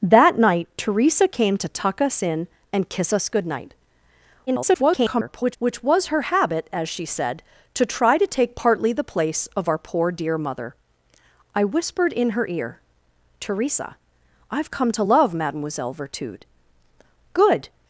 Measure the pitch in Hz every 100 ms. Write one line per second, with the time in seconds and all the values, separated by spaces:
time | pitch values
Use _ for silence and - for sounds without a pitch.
0 | 180 220 330 - 208 175 165 - - 202
1 | 285 - 381 - 208 196 - - 196 -
2 | 277 - 175 160 170 _ _ 202 185 -
3 | 175 208 - 214 170 135 127 _ _ _
4 | _ _ _ _ - 254 - 262 277 359
5 | 226 240 220 - 247 - 240 - 247 302
6 | 277 302 - 370 214 160 - 180 165 -
7 | 160 - 127 156 _ _ _ - 240 -
8 | 233 302 392 - 240 - 240 220 220 240
9 | - 180 160 160 - - 175 160 - 170
10 | 170 175 160 160 151 127 120 _ _ _
11 | _ _ _ _ _ 208 202 277 - -
12 | 349 - 240 214 - 170 117 - _ _
13 | _ _ _ _ - 196 277 - - -
14 | _ _ _ _ _ 254 311 - 247 220
15 | 202 262 254 165 151 151 147 147 123 147
16 | 139 - 127 90 - _ _ _ _ _
17 | _ _ _ - 415 165 - _